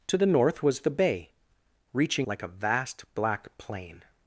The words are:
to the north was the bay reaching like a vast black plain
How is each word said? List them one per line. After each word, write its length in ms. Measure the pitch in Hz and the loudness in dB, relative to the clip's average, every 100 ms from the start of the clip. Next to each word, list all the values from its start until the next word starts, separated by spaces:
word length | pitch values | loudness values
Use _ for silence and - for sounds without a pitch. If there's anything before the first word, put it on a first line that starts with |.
| - | -2
to 100 | 190 | 2
the 80 | |
north 360 | 196 156 131 165 | 4 6 4 2
was 200 | 147 127 | 0 0
the 80 | 151 | -2
bay 420 | 139 185 95 82 _ _ _ _ _ _ | 2 0 0 -8 _ _ _ _ _ _
reaching 340 | 127 156 - | -2 0 0
like 180 | 123 101 | -2 -4
a 60 | 87 | -8
vast 560 | 92 104 120 131 - - | -6 -2 0 -2 -14 -10
black 340 | - 110 104 - - | -4 -2 -2 -8 -18
plain 440 | - 101 87 82 - _ | -12 -12 -12 -18 -20 _